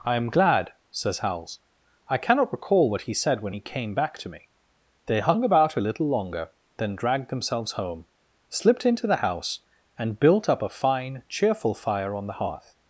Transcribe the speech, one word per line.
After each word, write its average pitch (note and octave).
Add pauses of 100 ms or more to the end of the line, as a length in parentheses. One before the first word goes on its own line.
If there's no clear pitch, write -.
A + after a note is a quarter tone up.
"I B2
am A#2+
glad," D3 (200)
says -
Howells, F2 (480)
"I C3+
cannot C4
recall F3
what G2+
he A2
said B2+
when G2+
he G#2
came A2+
back D3
to G2+
me." - (560)
They A2
hung E3+
about E3
a G#2
little C3
longer, F#2 (260)
then G#2
dragged B2+
themselves A#2
home, E2+ (460)
slipped -
into A#3+
the G3
house, - (380)
and A2+
built F3+
up C3
a G#2
fine, C3
cheerful G#3
fire G2+
on G2+
the G2+
hearth. E2+ (140)